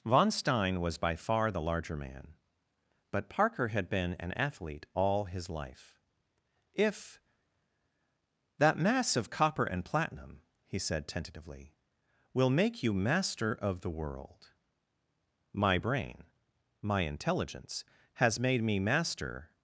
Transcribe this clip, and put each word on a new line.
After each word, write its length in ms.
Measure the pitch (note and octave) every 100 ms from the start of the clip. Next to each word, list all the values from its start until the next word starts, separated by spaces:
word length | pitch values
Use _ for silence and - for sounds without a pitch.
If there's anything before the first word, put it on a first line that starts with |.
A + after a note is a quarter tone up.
Von 280 | A2+ C3 G3+
Stein 500 | - - B2 F#2+ F#2
was 160 | E2+ E2
by 180 | E2+
far 360 | E2 - A2 A2
the 100 | F2+
larger 340 | D#2+ E2+ D#2+
man, 380 | D2+ C#2 C2+ D2 - _ _ _ _ _ _ _
but 180 | G2+ -
Parker 380 | - A3 A3+ A#2+
had 200 | G#2+ F2
been 280 | G2 F2 F2+
an 120 | F2
athlete 520 | - C#3 - D#2+ D2 -
all 320 | F#2 G2 G2+
his 240 | G2 F2+ F2
life. 500 | E2 C2+ B1+ - _ _ _ _ _ _ _ _
If... 460 | - G#3+ G3 - - _ _ _ _ _ _ _ _ _ _ _ _ _ -
"That 220 | D3+ -
mass 360 | F3 C4 A#3+
of 140 | B2+ G2+
copper 340 | - D#3 D3+
and 220 | A#2 F2+
platinum," 560 | - D3+ E3 D2 C2+ D2 _ _
he 140 | _ G2
said, 280 | - D#2+ D2+
tentatively, 680 | F2 E2 D#2 D#2+ C#2 C#2+ _ _ _ _ _ _
"will 160 | B2 C3
make 320 | C#3 A3+ A#3
you 120 | A#2+
master 600 | G2 G#2 E3+ F#3+ - A2
of 280 | A2 G2+ F2+
the 100 | F#2
world!" 600 | D#2+ D2+ C2+ C2 - - _ _ _ _ _ _ _ _ _ _
"My 240 | G2+ G2+ F2+
brain, 480 | G2 C3+ C2 A#1+ - _ _ _ _ _
my 200 | G#2 G2+
intelligence, 840 | D#2+ D2 - F3 D#2 C2+ - - - _ _ -
has 240 | A#2+ A2
made 240 | B2+ B2+
me 160 | A2+ G2+
master 680 | G2 C#3+ E3 - C#2 B1 D#2 _